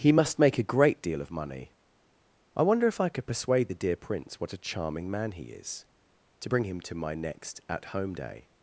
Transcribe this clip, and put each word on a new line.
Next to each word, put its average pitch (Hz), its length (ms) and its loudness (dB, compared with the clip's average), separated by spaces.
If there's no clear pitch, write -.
"He 147 100 8
must 156 280 4
make - 180 6
a 120 60 2
great 139 400 4
deal 80 180 -2
of 71 80 -8
money!" 71 440 -8
"I - 80 2
wonder 233 240 4
if 220 120 0
I 185 80 2
could - 200 -4
persuade 127 420 2
the 92 80 -6
dear 87 220 0
Prince - 420 -8
what 85 140 -6
a - 40 -8
charming 82 540 -4
man 107 220 -4
he 82 140 -12
is! - 400 -12
to - 100 -10
bring 120 200 2
him 90 160 -6
to - 120 -12
my 78 200 -4
next - 560 -8
At - 160 -4
Home 98 280 -4
day?" 58 380 -10